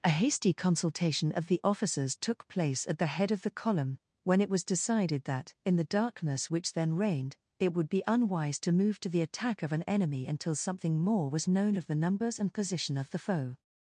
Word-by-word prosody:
A 185 Hz, -, +5 dB
hasty 200 Hz, -, +4 dB
consultation 165 Hz, -2 st, +1 dB
of 175 Hz, -, -2 dB
the 175 Hz, 0 st, +2 dB
officers 165 Hz, -9 st, +1 dB
took 230 Hz, 0 st, -4 dB
place 145 Hz, -9 st, -1 dB
at 175 Hz, -, -2 dB
the 175 Hz, -, +2 dB
head 175 Hz, +6 st, 0 dB
of 215 Hz, -3 st, -1 dB
the 215 Hz, -, -2 dB
column, 145 Hz, -, -1 dB, 0.2 s
when 185 Hz, +1 st, +5 dB
it 205 Hz, -, +1 dB
was 190 Hz, -3 st, +1 dB
decided 180 Hz, -, +1 dB
that 130 Hz, -3 st, -5 dB
in 190 Hz, -3 st, +3 dB
the 170 Hz, -, +3 dB
darkness 170 Hz, -, -1 dB
which 165 Hz, +2 st, -1 dB
then 160 Hz, -1 st, 0 dB
reigned 160 Hz, -9 st, -1 dB, 0.2 s
it 180 Hz, -2 st, +2 dB
would 170 Hz, -3 st, +1 dB
be 190 Hz, +5 st, +1 dB
unwise 185 Hz, -, +1 dB
to 175 Hz, -, 0 dB
move 200 Hz, +3 st, +3 dB
to 200 Hz, -, -4 dB
the 175 Hz, -1 st, +1 dB
attack 220 Hz, +8 st, -3 dB
of 160 Hz, -2 st, -3 dB
an 155 Hz, +2 st, -1 dB
enemy 170 Hz, -11 st, 0 dB
until 150 Hz, +2 st, -3 dB
something 175 Hz, -1 st, -1 dB
more 180 Hz, -4 st, +2 dB
was 160 Hz, +4 st, -2 dB
known 195 Hz, +2 st, +3 dB
of 175 Hz, -, -4 dB
the 155 Hz, 0 st, -1 dB
numbers 210 Hz, +7 st, 0 dB
and 195 Hz, -3 st, 0 dB
position 180 Hz, -9 st, -2 dB
of 135 Hz, +2 st, -5 dB
the 185 Hz, -, -3 dB
foe. 140 Hz, -10 st, -3 dB
175 Hz, 215 wpm, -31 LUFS, 155-200 Hz, 0.2 s, A